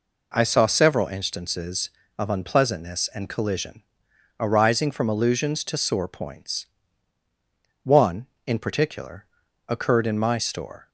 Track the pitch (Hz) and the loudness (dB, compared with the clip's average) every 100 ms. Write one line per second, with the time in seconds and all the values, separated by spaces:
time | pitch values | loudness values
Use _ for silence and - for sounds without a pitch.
0 | _ _ _ 113 117 127 113 - 156 143 | _ _ _ 0 2 4 4 6 4 4
1 | 85 95 - 92 87 - 85 92 - _ | -2 -4 -8 -8 -8 -6 -6 -8 -10 _
2 | _ - 104 98 90 139 131 87 85 90 | _ -8 -4 -4 2 2 2 -2 -8 -8
3 | - 104 98 - 104 92 - - _ _ | -6 -6 -6 -4 -2 -4 -6 -14 _ _
4 | _ _ _ _ 110 107 110 117 151 - | _ _ _ _ 2 4 4 4 -2 0
5 | 113 107 120 123 147 151 - 156 - 104 | -2 2 2 2 -2 -4 -6 -6 -2 -2
6 | 87 - 73 67 - - - _ _ _ | -4 -8 -12 -12 -10 -12 -12 _ _ _
7 | _ _ _ _ _ _ _ _ 127 143 | _ _ _ _ _ _ _ _ 6 6
8 | 104 90 131 _ - 113 - - 151 - | 6 0 -12 _ -4 -2 -2 -2 -2 -4
9 | 65 90 _ _ _ _ - 120 - 120 | -12 -14 _ _ _ _ -6 -4 2 2
10 | 113 107 113 117 - - 58 - _ | 2 0 0 -2 -4 -8 -10 -14 _